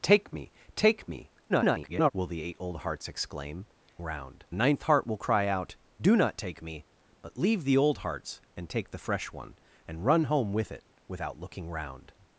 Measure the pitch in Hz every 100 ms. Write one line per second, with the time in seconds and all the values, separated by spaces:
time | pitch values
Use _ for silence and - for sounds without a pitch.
0 | - 202 - 76 - _ - - 220 220
1 | - 78 - _ _ 156 202 104 71 87
2 | 156 95 87 82 85 - 90 80 85 78
3 | - - - 78 71 82 107 _ _ -
4 | 85 76 67 65 - 90 127 147 - 147
5 | - 107 - 110 101 95 90 - _ -
6 | 131 226 123 - 92 82 82 80 - _
7 | _ _ 98 - 185 220 135 131 147 143
8 | 87 73 - - _ - 87 117 98 90
9 | - 101 - 76 55 - _ - - 82
10 | 101 165 135 147 104 104 107 - _ _
11 | - 87 78 65 87 - 82 80 73 65
12 | - _ _